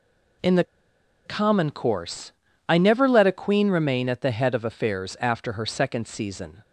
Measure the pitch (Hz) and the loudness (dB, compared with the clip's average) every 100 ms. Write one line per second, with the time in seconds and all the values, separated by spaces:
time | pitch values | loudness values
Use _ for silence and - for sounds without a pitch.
0 | _ _ _ _ 180 180 165 _ _ _ | _ _ _ _ 2 2 2 _ _ _
1 | _ _ - - 208 208 156 - 127 98 | _ _ -14 -2 2 2 0 -2 -2 -2
2 | 85 - - _ _ _ - 170 190 226 | -6 -14 -16 _ _ _ 0 4 4 4
3 | 269 240 196 185 - 202 208 175 151 127 | 4 6 4 2 -2 2 2 2 0 0
4 | 127 123 139 110 127 120 113 - 113 95 | -2 -2 -2 0 -2 -2 -6 -4 -4 -2
5 | 95 - 120 113 - 107 107 - 135 123 | -8 -4 -2 -2 -4 -8 -8 -4 -2 -2
6 | 110 - 104 92 82 92 _ | -8 -8 -8 -8 -14 -16 _